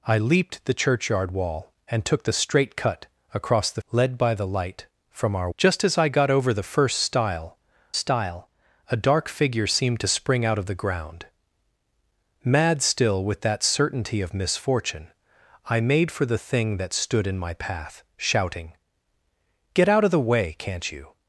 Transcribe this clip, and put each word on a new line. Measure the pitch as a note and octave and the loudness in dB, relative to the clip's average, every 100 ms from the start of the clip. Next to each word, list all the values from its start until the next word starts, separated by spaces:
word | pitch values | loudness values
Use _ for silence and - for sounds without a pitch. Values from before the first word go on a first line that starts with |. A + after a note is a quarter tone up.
I | - A2 | 2 2
leaped | A2 F3+ F3+ - | 4 2 0 -6
the | - | -4
churchyard | B2 - B2 - G2+ F#2+ | 0 0 0 0 -2 -2
wall | F#2 F2+ D#2+ - _ - | -4 -4 -6 -12 _ -4
and | A#2 | -4
took | - D3+ | 0 -2
the | - | 0
straight | - - C#3+ C#3 - | -2 2 2 2 -2
cut | A#2+ E2+ - _ _ | -4 -4 -14 _ _
across | G#2 - A2+ - | -8 2 2 2
the | - - | -6 -2
led | A#2 C3 B2 | 0 0 0
by | A#2+ | 0
the | G#2 G2 | 0 -2
light | F#2+ F2+ - - _ _ | -4 -6 -10 -20 _ _
from | - A2+ | -4 -2
our. | G2 F2+ - | 0 -4 2
Just | F#3 - | 2 2
as | G3 E3+ | 0 2
I | D#3 | 2
got | C#3+ C#3+ | 2 4
over | C#3 B2+ | 4 2
the | G#2 | -2
first | - - C3 - | 0 2 2 0
stile | - B2+ A2 E2+ E2 _ _ _ _ | -2 0 0 -2 -8 _ _ _ _
stile, | - - B2 F#2+ F2 - _ _ _ - | -6 -2 0 -2 -6 -16 _ _ _ -4
a | A#2 | 0
dark | C3+ D3+ - | 4 2 2
figure | - C#3+ A2+ G#2 | -2 0 2 0
seemed | - B2+ A#2+ | 0 0 0
to | G2 | -2
spring | - - B2+ | -2 0 2
out | A2+ G#2 | 2 0
of | F#2+ | -2
the | |
ground. | F#2 G2 F2+ D#2+ E2+ - _ _ _ _ _ _ _ _ _ _ _ | -4 -4 -4 -8 -14 -20 _ _ _ _ _ _ _ _ _ _ _
Mad | B2+ C#3 E3 D#3 | 2 4 4 2
still | - - A#2 F#2+ | 0 2 2 2
with | G2 G2+ | -2 -2
that | A2 G#2+ | -2 0
certainty | - - D3+ C3 G#2 G#2+ | -2 0 0 -2 -4 -4
of | F#2 | -4
misfortune, | F#2+ F2+ - - B2+ - D#2 D#2+ _ _ _ _ - - | -4 -4 -4 -2 -2 -2 -10 -18 _ _ _ _ -20 -2
I | A#2 | 0
made | A#2 D3 E3 | 2 2 2
for | - | -2
the | B2+ A2 | 0 0
thing | - B2+ A2 G2 | 0 -2 0 -4
that | F#2 | -4
stood | - - A#2 G2 | -6 0 0 0
in | F#2+ | -4
my | F2 | -6
path, | E2+ - F2 D2+ - _ | -6 -6 -8 -10 -18 _
shouting, | - - A#2 F2+ E2+ E2 _ _ _ _ _ _ _ _ _ _ | -8 0 0 0 -6 -12 _ _ _ _ _ _ _ _ _ _
"Get | - F3+ | 2 4
out | G#3+ | 4
of | G#3 | 4
the | E3 | 2
way, | A#2 A#2+ F#2 - | 2 2 0 -4
can't | - F2+ - | -8 -6 -8
you!" | D2 C#2 _ | -10 -16 _